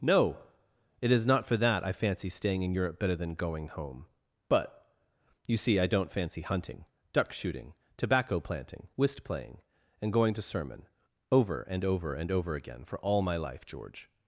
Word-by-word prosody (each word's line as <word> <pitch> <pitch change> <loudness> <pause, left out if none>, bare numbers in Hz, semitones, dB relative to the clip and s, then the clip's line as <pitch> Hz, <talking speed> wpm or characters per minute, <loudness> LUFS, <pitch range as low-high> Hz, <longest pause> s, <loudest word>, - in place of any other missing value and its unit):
No! - - +5 0.6
It 120 - +2
is 120 -2 +6
not 130 +1 +5
for 115 - +2
that 115 -2 +3
I 95 - -1
fancy 100 -2 -1
staying 95 +1 -1
in 90 0 -1
Europe 90 -2 -1
better 95 -3 +1
than 85 -1 -5
going 80 -2 -4
home. 70 -1 -10 0.4
But, - - +1 0.6
you 115 - +2
see, 105 -2 +4
I 90 - +4
don't 95 -1 +1
fancy 90 -5 -3
hunting, - - -5 0.3
duck - - +2
shooting, - - -6 0.2
tobacco 130 -7 +3
planting, 75 - -9
whist 140 +1 +1
playing, - - -8 0.4
and 105 0 -2
going 115 -1 +5
to 110 - -4
sermon, 80 -10 -3 0.4
over 120 -10 +5
and 95 0 -5
over 90 -7 0
and 80 +5 -5
over 90 -4 0
again, 65 -3 -11
for - - -7
all 100 +1 +2
my 90 -3 0
life, 75 -6 -7
George. - - -13
95 Hz, 180 wpm, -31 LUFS, 85-110 Hz, 0.6 s, is